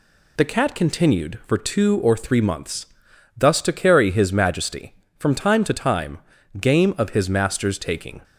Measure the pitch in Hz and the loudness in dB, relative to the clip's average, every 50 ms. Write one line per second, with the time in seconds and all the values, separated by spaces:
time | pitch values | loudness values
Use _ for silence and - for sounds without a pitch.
0 | _ _ _ _ _ _ _ - 151 147 - 226 269 294 - - 180 151 - - | _ _ _ _ _ _ _ 0 0 0 2 -2 -2 -2 0 -2 -2 -2 0 2
1 | 170 156 113 85 76 76 110 - - - 113 104 - - - 202 208 208 202 - | 2 2 2 2 -2 -8 -12 -14 -4 -4 -4 -4 -4 -4 -2 0 2 2 2 2
2 | - 117 113 - - - 131 120 110 98 82 71 71 - - - - _ _ _ | 2 2 0 0 0 0 0 2 2 0 -2 -4 -8 -12 -12 -12 -12 _ _ _
3 | _ _ - _ _ _ _ - 127 143 156 - - - 165 - - 185 180 147 | _ _ -20 _ _ _ _ 2 2 4 4 2 -2 -4 -4 0 2 4 6 6
4 | 110 95 87 110 101 90 95 101 95 90 80 - - - - - - - _ _ | 4 4 2 2 0 2 2 0 0 0 -2 -4 -8 -8 -10 -12 -16 -16 _ _
5 | _ _ _ _ - 151 135 - - 202 214 226 202 - 131 - - 135 110 85 | _ _ _ _ -2 -2 -2 0 0 2 2 2 2 0 -4 -4 -2 -2 -2 -2
6 | 78 71 73 - _ _ _ _ _ _ - 101 - 123 139 165 185 196 - - | -4 -8 -12 -16 _ _ _ _ _ _ -14 -4 0 2 4 4 4 2 2 -2
7 | 113 - - 110 95 92 95 98 98 98 - - - 98 95 - - - 85 80 | -4 -2 0 -2 0 0 0 0 0 -2 -4 -2 -4 -4 -4 -4 -6 -6 -6 -6
8 | - 58 - - - _ _ | -8 -16 -16 -16 -20 _ _